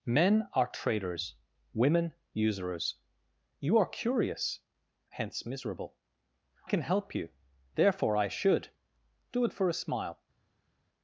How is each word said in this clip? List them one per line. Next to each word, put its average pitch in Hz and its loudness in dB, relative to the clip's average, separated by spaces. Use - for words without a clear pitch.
Men 190 4
are 131 4
traders, 95 -4
women 160 2
usurers. 98 -2
You 170 2
are 202 4
curious, 202 -4
hence - -8
miserable. 107 -6
can 175 0
help 185 -2
you, 85 -4
therefore 147 4
I 104 2
should, - 0
do 247 2
it - -4
for 185 0
a 165 -2
smile. 101 -6